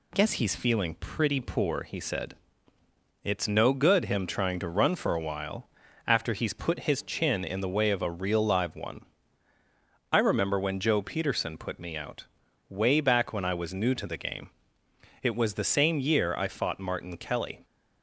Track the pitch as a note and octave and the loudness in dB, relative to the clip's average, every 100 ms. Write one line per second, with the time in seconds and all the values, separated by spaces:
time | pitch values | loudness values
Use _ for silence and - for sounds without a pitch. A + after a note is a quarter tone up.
0 | _ - G#3+ - A2 - A#2+ A2+ F2 E2+ | _ 2 2 2 -2 0 2 2 0 -4
1 | - - D3+ C#3 - - F#2 D2 - F#2 | -8 0 0 0 -2 0 0 0 -4 -8
2 | - C#2 B1+ - _ _ _ _ _ _ | -6 -6 -6 -12 _ _ _ _ _ _
3 | _ _ G2+ G#2 - G#2 A#2 C#3 D3 G3 | _ _ -4 -4 2 4 4 4 4 4
4 | G2+ G2+ F#2 - F#2+ F2+ F2 F2 C3+ F3+ | 2 -2 -2 -2 0 0 -2 2 2 0
5 | G#2+ E2 D#2+ D2+ D2+ E2+ - _ - - | -2 -2 -2 -6 -6 -8 -12 _ -20 -10
6 | - A2+ - G#2+ A2+ - - E3+ - C#3+ | 0 2 2 -2 -2 -2 -2 -2 0 -2
7 | - - D#3 G2 F#2 F#2+ F#2+ G2 G#2+ G2 | -4 -2 0 0 -2 -2 0 2 2 2
8 | F2+ E2+ F#2+ A2 G#2+ F#2 F2 D#2 - - | -2 -2 0 2 4 2 0 -4 -10 -10
9 | - _ _ _ _ _ _ _ _ _ | -16 _ _ _ _ _ _ _ _ _
10 | _ E3+ A#3 B2 G2 G2 F#2+ F#2+ A2 G#2+ | _ 4 4 4 4 2 2 0 2 2
11 | F#2+ D#3 D#3 - - D#2+ - - E2+ D#2 | 0 -4 -2 -2 -4 -6 -8 -8 -8 -8
12 | C#2+ - - _ _ _ _ G2 A2+ D3+ | -8 -12 -20 _ _ _ _ 0 2 4
13 | C3+ B2 - G#2+ F#2 F2 E2+ F#2+ A#2 B2+ | 4 2 0 -2 -2 -2 -2 0 0 0
14 | F#2 D#2+ - G1+ G2 _ _ _ _ _ | -4 -6 -6 -8 -12 _ _ _ _ _
15 | - - B2 A2 A2 G2 - - D3+ D#3 | -20 -4 -2 0 0 0 0 2 2 2
16 | C3+ D3 F2 D#2 G2 - F#2+ - F#2+ F#2 | 2 2 2 0 -4 -2 -4 -2 -4 -4
17 | F2 F2 - B2 - - - _ _ _ | -6 -10 -4 -4 -4 -8 -16 _ _ _